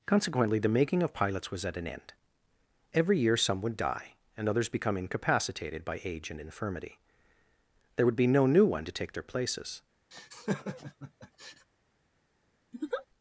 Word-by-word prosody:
Consequently 125 Hz, -, +3 dB
the 110 Hz, -, +2 dB
making 140 Hz, +10 st, +3 dB
of 160 Hz, -, -1 dB
pilots 100 Hz, -2 st, -2 dB
was 100 Hz, -2 st, -5 dB
at 90 Hz, -1 st, -4 dB
an 85 Hz, -1 st, -6 dB
end. 80 Hz, -, -10 dB, 0.8 s
Every 170 Hz, +4 st, +4 dB
year 115 Hz, 0 st, +4 dB
some 95 Hz, -4 st, +3 dB
would 115 Hz, 0 st, -3 dB
die -, -, -4 dB, 0.2 s
and 110 Hz, -1 st, -4 dB
others 115 Hz, +2 st, +1 dB
become 115 Hz, -4 st, -2 dB
incapacitated 90 Hz, 0 st, -1 dB
by -, -, -6 dB
age 80 Hz, -5 st, -7 dB
and 80 Hz, -, -10 dB
infirmity; 75 Hz, +1 st, -8 dB, 1.0 s
there 120 Hz, -, +4 dB
would 120 Hz, -1 st, +4 dB
be 125 Hz, +1 st, +4 dB
no 135 Hz, +1 st, +6 dB
new 175 Hz, +11 st, +8 dB
one -, -, -1 dB
to -, -, -8 dB
take -, -, -6 dB
their -, -, -7 dB
places. -, -, -4 dB
115 Hz, 145 wpm, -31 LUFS, 95-130 Hz, 1.0 s, new